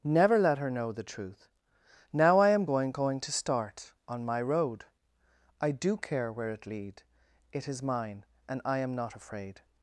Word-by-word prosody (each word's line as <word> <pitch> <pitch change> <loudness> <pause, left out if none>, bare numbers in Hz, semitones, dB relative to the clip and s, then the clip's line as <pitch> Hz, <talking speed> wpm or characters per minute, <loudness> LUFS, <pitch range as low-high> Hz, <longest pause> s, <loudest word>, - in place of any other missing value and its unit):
Never 175 +9 +6
let 165 -7 +4
her 140 -1 -4
know 120 -2 -4
the 115 0 -9
truth, 100 -3 -13 0.6
now 165 +5 +7
I 200 0 +8
am 205 -1 +4
going 135 -5 0
going 135 -1 -1
to 150 - -6
start 110 -7 -3
on 120 0 -7
My 120 0 -2
Road! 140 -3 -1 0.8
I 150 -1 +1
do 185 +10 -1
care 130 - -4
where 115 -1 -5
it 110 -1 -11
lead, 100 -2 -11 0.5
it 145 -1 -7
is 135 -2 -7
mine, 110 -6 -4 0.2
and 130 -1 -5
I 135 0 0
am 130 -1 -3
not 120 -2 -6
afraid." 100 -3 -13
130 Hz, 185 wpm, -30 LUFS, 115-150 Hz, 0.8 s, I